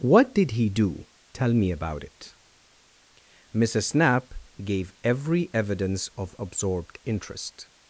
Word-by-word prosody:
"What 225 - +7
did 195 - +3
he 110 -1 +1
do? 100 -6 0 0.3
Tell 120 -2 +1
me 105 -6 +4
about 80 -3 -5
it." - - -17 1.2
Missus 110 0 +2
Knapp 125 -5 +4 0.3
gave 95 -2 -4
every 155 +9 +1
evidence 95 -3 -1
of 95 -2 -8
absorbed 95 -3 -4
interest. 110 -3 -6
110 Hz, 120 wpm, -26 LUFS, 95-125 Hz, 1.2 s, What